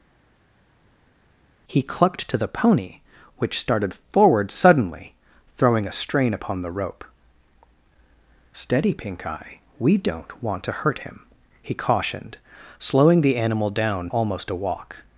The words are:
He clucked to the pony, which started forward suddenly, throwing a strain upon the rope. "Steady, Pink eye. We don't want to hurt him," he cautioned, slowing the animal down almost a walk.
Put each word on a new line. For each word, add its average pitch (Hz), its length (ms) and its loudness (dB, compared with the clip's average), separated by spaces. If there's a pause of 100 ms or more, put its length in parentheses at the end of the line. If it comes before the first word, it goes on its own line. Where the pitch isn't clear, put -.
(1700)
He 139 160 2
clucked - 460 0
to - 80 -2
the 107 100 -2
pony, 123 540 0 (360)
which - 220 -4
started 104 340 0
forward 127 580 2
suddenly, 107 640 4 (420)
throwing 113 300 2
a 92 60 -8
strain 127 400 -2
upon 95 280 -6
the 87 100 -6
rope. 92 340 -8 (1500)
"Steady, 156 400 0
Pink - 340 -10
eye. - 320 -12 (180)
We 151 200 4
don't 80 440 -6
want 101 220 -4
to - 80 -6
hurt - 280 -4
him," - 260 -16 (360)
he - 140 -8
cautioned, - 600 -4 (420)
slowing 156 420 4
the 139 160 2
animal 110 320 0
down 101 400 -2
almost 104 420 -2
a 95 60 -2
walk. - 480 -8 (140)